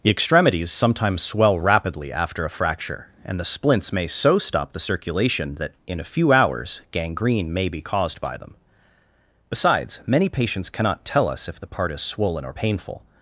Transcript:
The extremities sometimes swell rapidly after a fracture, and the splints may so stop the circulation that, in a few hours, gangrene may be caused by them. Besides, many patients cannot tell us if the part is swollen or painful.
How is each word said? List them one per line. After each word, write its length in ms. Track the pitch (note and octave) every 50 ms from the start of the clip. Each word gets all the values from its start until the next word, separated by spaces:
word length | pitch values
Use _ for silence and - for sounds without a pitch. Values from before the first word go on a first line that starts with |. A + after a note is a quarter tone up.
| -
The 60 | G#2+
extremities 600 | G2+ - - - D#3+ E3+ F3+ C#3+ F#2+ E2 E2+ E2
sometimes 500 | - - B2 A#2 A2+ - A2+ G2+ F#2+ F2
swell 380 | - - - G#2+ A2 G#2+ G2 E2
rapidly 520 | E2 F#2+ G#2 G#2 - F#2+ D#2 D#2+ D2 C#2
after 360 | B1 D#2 F2 - - - D#2+
a 40 | D#2
fracture, 580 | - - F2 D#2+ D#2+ - - - - G1+ - - _ _
and 160 | - - F#2+ F2+
the 60 | E2+
splints 480 | - - - - D3 C3+ G2+ - -
may 160 | - F#2+ F2 E2
so 300 | - - - C#3 F3 G3+
stop 340 | - - - D#2 D2 -
the 80 | - E2+
circulation 760 | - - G2 F2 - F2+ D#2 F2+ A2+ B2+ - - D#2+ C#2+ C#2+
that, 160 | D2 D#2 C#2+ _ _ _
in 140 | - F2+ E2
a 60 | D#2+
few 260 | - - E3 E3+ D3+
hours, 480 | C3 C3 B2 D#2+ B1+ A#1 C2 - - - - _
gangrene 640 | - F2 E2 E2 E2 - G#2+ B2 A#2+ G#2+ F2 D#2+
may 160 | E2 F#2 F#2+ F2+
be 140 | D#2+ D#2
caused 400 | - - - G2+ F2+ E2 - -
by 160 | - C2+ B1+ -
them. 180 | - - - _ _ _ _ _ _ _ _ _ _ _ _ _ _ _ _ _ _ _
Besides, 500 | - - - F3+ C#3 E2 A#1+ - - - -
many 240 | - B2 D#3 F#3+ F#3
patients 400 | - C3+ A#2+ A2 - G2 F2+ -
cannot 340 | - - A2 G#2 F2+ - _
tell 240 | - - C#3+ A#2+ D2+
us 220 | C2 - - -
if 100 | - -
the 60 | -
part 260 | - - - F#2 E2
is 80 | D2+ D2
swollen 460 | - - - - G#2+ F#2+ E2 D#2 C2
or 80 | C2
painful. 500 | - - - A2 G#2 F#2 - - - - - _ _ _